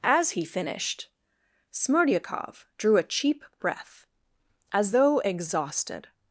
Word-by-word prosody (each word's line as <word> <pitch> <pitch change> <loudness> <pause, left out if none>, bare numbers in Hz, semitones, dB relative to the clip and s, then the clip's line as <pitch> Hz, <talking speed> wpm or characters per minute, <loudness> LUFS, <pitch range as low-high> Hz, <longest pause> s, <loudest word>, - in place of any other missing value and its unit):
As 315 +6 +5
he 170 -3 -3
finished, 180 +3 -4 0.6
Smerdyakov 330 +6 0
drew 215 0 +5
a - - +4
cheap 290 +1 0 0.2
breath, - - -6 0.7
as 200 0 +1
though 275 +3 +5
exhausted. 165 -6 -3
215 Hz, 105 wpm, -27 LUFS, 175-290 Hz, 0.7 s, As